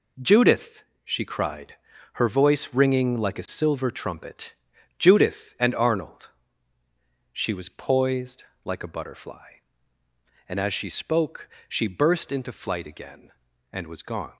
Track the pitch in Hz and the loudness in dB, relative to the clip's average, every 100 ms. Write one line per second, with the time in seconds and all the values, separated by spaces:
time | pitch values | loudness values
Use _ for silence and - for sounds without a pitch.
0 | _ - 123 214 208 113 - - _ _ | _ -10 4 8 8 4 -2 -20 _ _
1 | - - 110 - 82 76 71 - _ - | -8 -6 -6 -2 -4 -4 -16 -20 _ -20
2 | - - 117 120 143 147 - 127 135 131 | -20 0 2 4 4 2 0 2 4 4
3 | 127 120 104 95 - - 156 139 127 - | 2 0 -2 -4 -8 -2 0 0 -2 -4
4 | 101 80 - - - _ _ _ _ _ | -6 -6 -12 -14 -18 _ _ _ _ _
5 | 170 208 110 - - _ 123 113 120 104 | 6 8 4 0 -20 _ 0 2 0 0
6 | 80 - - _ _ _ _ _ _ _ | -4 -16 -20 _ _ _ _ _ _ _
7 | _ _ _ - - 92 90 - - 131 | _ _ _ -6 -4 -4 -8 -10 0 2
8 | 131 131 127 - - _ - 92 82 80 | 2 -2 -6 -16 -20 _ -8 -6 -6 -8
9 | 76 - - - - - _ _ _ _ | -10 -12 -16 -16 -20 -20 _ _ _ _
10 | _ _ _ _ _ 95 101 - 98 - | _ _ _ _ _ -2 -2 -4 -8 -10
11 | - 127 117 - - - _ - 107 92 | -2 -2 -2 -6 -20 -20 _ -4 -4 2
12 | 151 175 - 139 123 - - 87 80 76 | 2 2 -2 -6 -6 -10 -6 -6 -6 -14
13 | 71 69 - _ _ _ _ 98 80 82 | -16 -18 -20 _ _ _ _ -10 -8 -12
14 | - 113 80 | -8 -8 -6